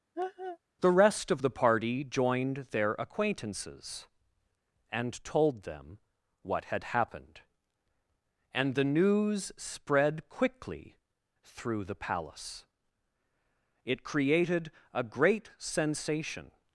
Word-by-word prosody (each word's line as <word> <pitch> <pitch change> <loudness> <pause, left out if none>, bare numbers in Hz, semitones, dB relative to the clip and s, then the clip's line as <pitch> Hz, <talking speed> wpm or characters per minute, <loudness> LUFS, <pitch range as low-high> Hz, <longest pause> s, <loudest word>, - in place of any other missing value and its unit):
The 180 - +6
rest 200 +3 +6
of 175 -8 +1
the 135 - +2
party 115 +5 +2
joined 130 +1 0
their 105 -2 +1
acquaintances, 110 - -5 0.8
and 120 +2 -4
told 150 - +2
them 75 +7 -13 0.4
what - - -3
had - - -5
happened, - - -2 1.1
and 130 +1 +1
the 140 - +4
news 200 +7 +2
spread 145 +2 0
quickly 260 0 -4 0.5
through 110 -5 -6
the - - -8
palace. - - -7 1.2
It 130 +2 -2
created 160 +3 +2 0.2
a 125 - 0
great 155 - +2
sensation. 155 -1 -3
140 Hz, 95 wpm, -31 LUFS, 120-175 Hz, 1.2 s, The